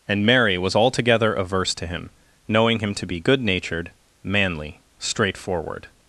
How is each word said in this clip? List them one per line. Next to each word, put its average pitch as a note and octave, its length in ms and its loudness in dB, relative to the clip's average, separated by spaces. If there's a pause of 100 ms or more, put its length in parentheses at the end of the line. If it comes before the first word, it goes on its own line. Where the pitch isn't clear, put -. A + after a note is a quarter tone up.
And G2+ 180 0
Mary A2+ 320 4
was F#2 180 -2
altogether A2+ 580 4
averse F#2 420 -2
to - 120 -10
him, E2 220 -8 (380)
knowing A2+ 320 4
him G#2 160 -2
to - 100 -6
be F2+ 140 -6
good C3 240 2
natured, F2 500 -2 (320)
manly, F2+ 580 -2 (160)
straightforward. F2+ 920 -4 (180)